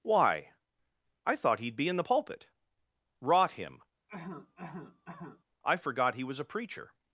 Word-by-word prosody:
"Why, - - +3 0.7
I - - +4
thought - - +2
he'd 115 0 -6
be 140 - 0
in 180 0 0
the 170 - +1
pulpit." 445 - -1 0.7
Rot 180 0 +5
him, 65 -2 -12 1.8
I - - +3
forgot 125 -1 0
he 130 - -8
was 135 +1 -7
a 150 - -5
preacher. 215 +7 -9
160 Hz, 135 wpm, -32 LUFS, 125-210 Hz, 1.8 s, Rot